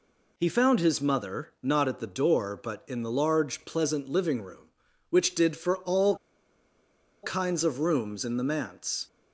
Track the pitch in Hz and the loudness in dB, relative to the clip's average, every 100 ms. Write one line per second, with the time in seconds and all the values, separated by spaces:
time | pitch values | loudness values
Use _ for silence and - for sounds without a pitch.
0 | _ _ _ _ 175 - 262 233 165 139 | _ _ _ _ 0 4 4 4 2 2
1 | 143 135 98 101 151 _ 127 147 139 - | 0 0 -2 -8 -10 _ 0 2 2 -2
2 | 104 123 151 143 101 101 117 107 - 123 | -8 0 2 2 0 -6 -8 -10 -8 -6
3 | 113 127 156 160 143 - - 165 151 147 | -2 0 2 2 0 -4 -6 -2 0 -2
4 | 135 160 170 127 95 80 78 _ _ _ | -2 -2 0 -4 -6 -14 -20 _ _ _
5 | _ 180 175 - 165 151 175 185 175 185 | _ 2 2 2 2 2 -2 -2 0 2
6 | 202 - _ _ _ _ _ _ _ _ | 2 0 _ _ _ _ _ _ _ _
7 | _ _ - 185 180 170 165 127 160 147 | _ _ -6 -2 0 2 0 0 0 2
8 | 107 104 120 120 131 151 104 90 - - | 0 -6 -4 -2 -2 -2 -4 -8 -8 -8
9 | - _ _ | -10 _ _